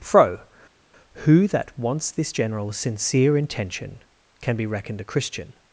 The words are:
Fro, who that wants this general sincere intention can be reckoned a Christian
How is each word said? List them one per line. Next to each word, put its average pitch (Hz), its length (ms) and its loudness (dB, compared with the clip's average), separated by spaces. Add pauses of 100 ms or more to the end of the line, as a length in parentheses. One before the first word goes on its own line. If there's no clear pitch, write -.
Fro, 104 380 4 (840)
who 170 240 6
that - 320 -4
wants 127 320 -4
this - 220 -6
general 110 420 -4
sincere 131 640 0
intention - 680 -6 (380)
can 117 160 -2
be 110 100 -2
reckoned 104 360 -6
a - 20 -12
Christian - 500 -6 (180)